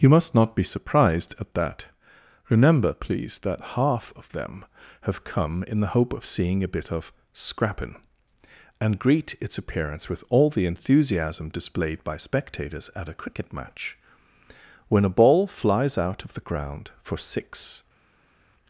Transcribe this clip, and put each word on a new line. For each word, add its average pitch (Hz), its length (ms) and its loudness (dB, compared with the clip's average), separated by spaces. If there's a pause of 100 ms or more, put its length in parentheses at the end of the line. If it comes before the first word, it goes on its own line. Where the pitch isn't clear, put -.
You 135 80 10
must 165 240 6
not 113 220 4
be 92 80 2
surprised 90 760 0
at - 140 -10
that. - 320 -4 (640)
Remember, 120 440 6
please, - 460 -6
that - 380 -6
half 127 380 -2
of - 160 -20
them 82 340 -10 (360)
have - 220 -4
come 85 440 -2
in 107 120 -2
the 104 140 -2
hope 120 180 2
of - 140 -8
seeing 95 380 -2
a 90 100 -4
bit 82 180 -6
of" 80 220 -6 (200)
scrappin'," - 680 -6 (760)
and 107 180 0
greet 151 420 2
its - 200 -8
appearance 78 500 -8
with 87 220 -8
all 143 180 6
the 104 160 0
enthusiasm 87 840 0
displayed 80 540 -4
by 76 140 -6
spectators - 760 -6
at 85 140 -10
a 78 40 -14
cricket - 400 -12
match, - 420 -12 (920)
when 101 180 4
a 92 100 0
ball 143 300 6
flies 120 540 0
out 90 260 -4
of - 80 -16
the - 140 -12
ground 73 500 -8
for - 180 -8
six - 680 -10 (880)